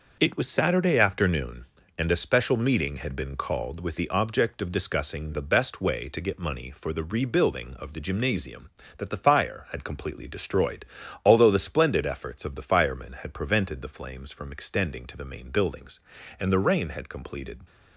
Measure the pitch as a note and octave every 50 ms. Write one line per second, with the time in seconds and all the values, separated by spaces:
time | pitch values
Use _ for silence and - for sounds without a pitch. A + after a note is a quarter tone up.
0 | _ _ - _ D#3+ C#3 - - - - - - D#3+ E3 F3+ F#3 F3 F#3 D#3 A#2+
1 | G#2+ G2 - - G#2 F2+ E2+ D2 C2 A#1 A#1+ A#1+ A#1 - _ _ _ _ _ -
2 | E2 E2 E2+ - - - - B2 A#2+ - C3 A2+ A#2 C3+ C3 G2 D2 C#2 C#2+ C2+
3 | - D2 C2+ C2+ C2+ C2+ C#2 C2+ - - D#2 B1 A#1 B1+ D2 E2+ F2 E2+ D#2 -
4 | E2+ - - G2 A2 A2+ A2 C3 A#2 A2+ _ - G2+ F2+ F2+ F#2+ - - - D2+
5 | - - - D2+ D#2 D#2 D#2 D2+ C#2+ D2+ G2 A2+ B2+ - - - F#2+ F2 C2 A1+
6 | A#1+ D#2 - E2 D#2+ F#2 - - F2 D#2 C#2 B1 A#1+ C2 C2+ - - D#2 D#2 E2
7 | E2 E2 G#2+ A#2 C3+ B2 A2+ F3 E3 G2+ C#2 B1+ A1+ B1 C2 - - - - E2
8 | D2 F#2 F#2+ G#2 B2 C3+ A2+ E2+ - B1 A1 - - - _ - - - - -
9 | G2+ - - - - C#3+ D3 C3+ D#2+ A1+ G1+ - - - - - - - D#2 -
10 | - D#2 - - A1+ C2+ - - - - - F#2+ F2 C2 - - - - - -
11 | - - - - _ G2 A2+ A2 A#2 A2 G2 G2 - - _ D3+ E3 D3+ G2 D#2
12 | C#2+ D2 C2 - - B1+ B1+ - - D2+ C#2 - - - F#2+ F2+ D#2+ C#2 C2 B1+
13 | A#1+ A#1+ C2 - - E2+ - - D#2 C#2+ G#2 A2 F#2+ - D#2 C2 C2 - - -
14 | C2 B1+ C2 C2+ C2+ C#2+ - - C#2+ C#2+ C#2+ - - - - G#2 F#2+ D2+ C2+ -
15 | - - - - C#2 C2+ B1+ - B1+ B1 - G#2 G2 E2 - - - - - -
16 | _ - - - - - - - G2+ F#2+ F#2+ F#2+ G2+ D#3 G3 E3 F#2+ D2+ C#2 D2
17 | C2+ - - C#2 C2 - - C#2 C2 B1 A#1 B1+ - - _ _ - _ _